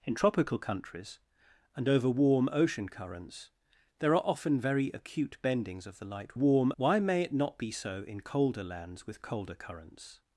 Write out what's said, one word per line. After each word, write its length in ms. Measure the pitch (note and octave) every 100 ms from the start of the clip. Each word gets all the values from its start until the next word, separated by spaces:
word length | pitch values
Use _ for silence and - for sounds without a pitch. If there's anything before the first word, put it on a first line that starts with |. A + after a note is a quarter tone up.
In 120 | -
tropical 420 | A#2 G#3 F3+ - A#2
countries 600 | - G2+ - F2 G2 - _ _ _ _ _
and 120 | - B2+
over 220 | C#3 B2+
warm 400 | B2 C#3+ C3+ C3
ocean 380 | D3 E3 - G2
currents 600 | - F#2 F2+ F2 - - _ _ _ _ _
there 160 | D3+
are 100 | E3
often 340 | - C#3+ E3 C#3
very 300 | B2+ C#3 C3+
acute 420 | G#2+ - - C#3 -
bendings 420 | C3 B2+ G2+ F#2
of 140 | F#2+ F#2+
the 60 |
light 340 | G2 G2+ G#2+
warm. 400 | A#2+ C#3+ C3+ B2+ -
Why 220 | C3 G#3
may 220 | G3 F3+
it 140 | F3+
not 240 | C#3 C#3+ -
be 120 | A2+
so 320 | - G#2+ F#2+ -
in 140 | G2+
colder 420 | - C#3+ C#3 A2
lands 440 | F2+ F2 E2+ F2+ -
with 140 | F2
colder 340 | - A2+ F#2
currents 680 | E2+ - E2+ D#2+ - - - _